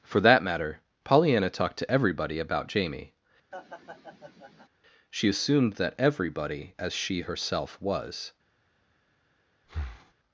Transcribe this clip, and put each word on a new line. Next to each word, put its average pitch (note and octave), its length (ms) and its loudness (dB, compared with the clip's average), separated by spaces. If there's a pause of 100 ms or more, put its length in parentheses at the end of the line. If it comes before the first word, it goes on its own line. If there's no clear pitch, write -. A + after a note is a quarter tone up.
For - 180 0
that A2 220 8
matter, D#2+ 380 -4 (220)
Pollyanna C3 460 4
talked - 280 -2
to - 140 -4
everybody D#2+ 480 0
about D#2+ 280 -4
Jamie. E2 460 -4 (2000)
She - 180 0
assumed B2+ 460 2
that F2 220 -2
everybody E2 840 -2
as F2+ 140 -4
she - 280 -4
herself E2+ 600 -6
was. - 520 -6 (2000)